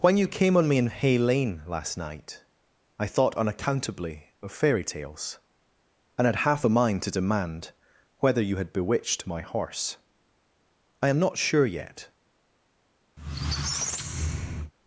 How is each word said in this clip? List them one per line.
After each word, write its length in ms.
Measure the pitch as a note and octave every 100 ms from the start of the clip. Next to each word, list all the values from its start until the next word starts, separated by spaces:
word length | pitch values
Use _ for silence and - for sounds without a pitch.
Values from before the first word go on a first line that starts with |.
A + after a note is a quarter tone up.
When 160 | F3+ G3+
you 100 | F#3+
came 300 | - F#3 F3+
on 100 | D#3+
me 120 | C3+
in 80 | A#2+
Hay 320 | - C#3 B2
Lane 420 | A#2+ C3+ B2+ E2 D#2+
last 280 | F2 -
night, 480 | - D#2 D#2 - - _ _ _ _ _ -
I 80 |
thought 320 | G#2+ - C3 -
unaccountably 960 | G#2+ G#2 - C3+ - F#2 E2+ D#2 - _
of 100 | G2+
fairy 320 | - D3+ A2+
tales, 540 | E2 D#2 C#2+ D#2 - - _ _ _ _ _ _ _ -
and 80 |
had 120 | B2 A2
half 280 | D3 D3
a 60 | A#2
mind 320 | A2+ A#2+ F#2+
to 80 | F#2+
demand 640 | F#2+ F#2+ G#2+ F2 E2 - _ _ _ _ _
whether 200 | C3+ B2
you 160 | G2+ F#2+
had 160 | F2+
bewitched 540 | F#2+ F2+ A#2 - - -
my 160 | E2
horse: 560 | - A2+ D#2+ - - - _ _ _ _ _ _ _ _ _ _
I 80 | C#3
am 100 | C#3+
not 160 | F#3 -
sure 300 | - D3+ C3
yet. 420 | E2 - - - _ _ _ _ _ _ _ _ _ _ - C#2+ C#2+ D2 D2 D2 - - - - - D#2 - - - D2+ _